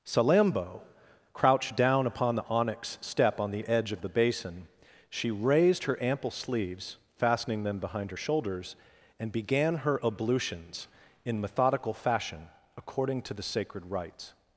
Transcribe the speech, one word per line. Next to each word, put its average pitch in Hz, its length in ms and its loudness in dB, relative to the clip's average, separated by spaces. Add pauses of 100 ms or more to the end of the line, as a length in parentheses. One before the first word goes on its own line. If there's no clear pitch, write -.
Salammbô 120 760 4 (520)
crouched 131 420 4
down 131 300 4
upon 120 300 0
the 110 140 -2
onyx 113 520 -2
step - 380 2
on 104 120 0
the 104 160 -4
edge 110 240 2
of 92 100 -6
the 95 80 -6
basin; 90 580 0 (420)
she - 200 -4
raised 143 540 4
her 131 180 -2
ample 127 280 0
sleeves, 101 680 -4 (180)
fastening 117 480 0
them 104 160 -2
behind 98 320 -6
her 90 60 -8
shoulders, 101 600 -4 (440)
and 113 120 -6
began 135 460 0
her 139 260 0
ablutions 110 840 -2 (360)
in 113 160 -2
methodical 127 540 0
fashion, 90 540 -4 (280)
according 131 460 -4
to - 120 -10
the 101 80 -8
sacred 95 480 -6
rites. 90 440 -8 (240)